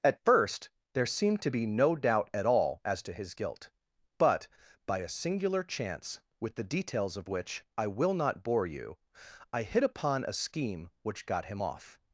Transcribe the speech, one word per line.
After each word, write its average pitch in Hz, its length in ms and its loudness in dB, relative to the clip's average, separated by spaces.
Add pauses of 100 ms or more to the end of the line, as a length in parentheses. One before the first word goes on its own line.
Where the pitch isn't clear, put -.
At 135 220 4
first 185 460 4 (220)
there 127 120 2
seemed 208 380 2
to 143 80 2
be 117 160 0
no 127 300 4
doubt 117 380 2
at 101 120 -2
all 98 400 4
as 98 180 -2
to 92 100 -8
his 95 200 -8
guilt, - 400 -8 (480)
but 127 280 4 (380)
by 95 140 -2
a 87 100 -6
singular 190 540 -2
chance, - 580 -6 (180)
with 110 160 -4
the 113 80 -4
details 101 540 -2
of 92 100 -10
which - 380 -6 (120)
I 110 100 0
will 139 260 0
not 139 300 0
bore 113 240 2
you, 65 300 -10 (540)
I 120 120 -2
hit 247 200 2
upon 143 400 0
a - 100 -4
scheme 95 560 -6 (120)
which - 240 -6
got - 200 -2
him 101 180 -6
off. - 380 -8 (140)